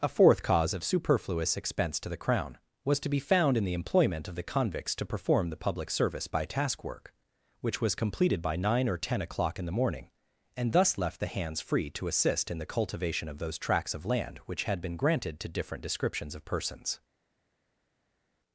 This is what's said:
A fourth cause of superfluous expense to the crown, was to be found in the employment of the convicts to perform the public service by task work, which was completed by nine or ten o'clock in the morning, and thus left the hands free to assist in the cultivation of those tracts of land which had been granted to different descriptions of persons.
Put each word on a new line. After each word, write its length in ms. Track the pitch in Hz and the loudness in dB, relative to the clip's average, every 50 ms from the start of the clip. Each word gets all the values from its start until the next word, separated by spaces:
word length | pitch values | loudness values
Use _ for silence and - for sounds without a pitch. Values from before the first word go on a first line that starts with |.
| - | -2
A 60 | 139 | -2
fourth 320 | - - 196 160 113 - | 6 8 10 10 10 8
cause 320 | - - 95 82 82 - - | 4 2 4 4 4 2 0
of 100 | 87 - | -4 -2
superfluous 720 | - - 175 - - 139 110 - - 92 82 82 - - | 0 0 0 4 2 2 2 2 -2 -2 0 0 0 -2
expense 440 | 101 - - - - 92 78 76 - | -4 -4 -6 -2 -2 -2 -2 -2 -6
to 100 | - 87 | -4 -6
the 80 | 85 | -6
crown, 400 | - - - 123 101 76 71 62 - _ _ _ _ _ | -4 0 0 0 0 0 -4 -10 -16 _ _ _ _ _
was 160 | 135 143 - | 0 0 0
to 80 | - 143 | 0 -2
be 100 | 143 139 | -2 -2
found 360 | - - 190 185 170 143 131 | 2 4 4 4 6 4 4
in 100 | 117 104 | 4 2
the 100 | 92 87 | 2 0
employment 520 | 87 85 - - 185 156 107 85 78 78 | -2 -2 2 4 4 4 4 2 -2 -6
of 60 | - 85 | -6 -6
the 80 | 87 | -6
convicts 540 | - - - 135 127 104 82 73 - - - | -8 -2 -2 0 0 0 -2 -4 -6 -6 -4
to 100 | - 104 | -4 -4
perform 460 | - - 107 - - 156 110 87 85 | -4 -4 -4 2 2 2 4 2 0
the 120 | 80 - - | -4 -2 -2
public 280 | 101 90 85 78 - | -2 0 -2 -4 -4
service 340 | - - 131 92 80 71 - | 0 0 0 0 0 -4 -8
by 180 | - - 80 80 | -2 -2 -2 -2
task 400 | - - 139 147 135 - - - | -2 -2 -2 -2 -2 -4 -4 -6
work, 300 | 71 60 - _ - _ _ _ _ _ _ _ _ _ _ | -8 -8 -8 _ -20 _ _ _ _ _ _ _ _ _ _
which 220 | - 117 - - | -4 -4 0 0
was 120 | 117 104 - | 0 0 0
completed 480 | - 113 104 - - 185 175 110 85 | 0 -2 -2 2 2 2 2 2 0
by 140 | 85 82 78 | 0 -2 -2
nine 340 | 87 92 104 117 127 131 117 | 0 0 2 2 2 2 0
or 80 | 92 | 0
ten 240 | 82 - - 131 107 | -2 -2 -2 -2 -2
o'clock 380 | 85 - - - 87 82 - - | -2 -4 -2 0 0 0 0 -2
in 80 | 90 | -4
the 100 | 85 85 | -2 0
morning, 320 | 113 131 113 78 64 58 - _ _ _ _ _ _ _ _ _ | 0 0 0 0 -4 -8 -14 _ _ _ _ _ _ _ _ _
and 160 | - 123 120 113 | -2 -2 4 4
thus 240 | 175 190 - - | 4 4 4 2
left 220 | - 92 82 - - | 0 -2 -2 -2 -4
the 80 | 104 | -6
hands 340 | 90 - 98 85 80 80 - | -4 -2 -4 -4 -4 -4 -6
free 300 | - - 151 123 82 71 | -4 0 0 0 0 -2
to 160 | - - 92 | -4 -4 -4
assist 420 | 85 - - - 160 - - - - | -2 0 2 0 2 0 0 -4 -4
in 80 | 87 | -4
the 80 | 80 80 | -6 -6
cultivation 640 | - - 117 110 - - 85 87 85 80 - - 78 | -4 -2 -2 -2 -2 -2 -4 -2 -2 -2 -4 -6 -6
of 80 | 73 | -6
those 220 | 73 82 80 78 - | -4 -4 -6 -6 -6
tracts 340 | - - 104 85 80 - - | -2 0 0 0 0 -2 -8
of 100 | 80 80 | -6 -2
land 360 | 98 123 117 73 57 - - - | -2 -2 -2 -2 -4 -8 -12 -10
which 160 | - 90 - - | -6 -6 -4 -2
had 180 | - 101 87 | -2 -2 -2
been 160 | 87 87 85 | -2 -4 -2
granted 420 | 82 127 151 165 135 - 85 78 - | 0 2 2 2 2 -2 -4 -6 -6
to 80 | - | -8
different 360 | 85 82 92 85 - - 65 - | -4 -4 -4 -4 -4 -6 -6 -4
descriptions 500 | 80 - - - 113 - - - 76 82 | -6 -4 -2 -2 -2 -2 -4 -8 -8 -10
of 100 | 76 - | -12 -6
persons. 540 | - 90 82 - - 73 - - - - - _ _ _ _ _ _ _ _ _ _ _ _ _ _ _ _ _ _ _ _ _ _ _ _ _ _ _ _ _ _ | -4 -4 -2 -2 -4 -8 -6 -6 -8 -8 -8 _ _ _ _ _ _ _ _ _ _ _ _ _ _ _ _ _ _ _ _ _ _ _ _ _ _ _ _ _ _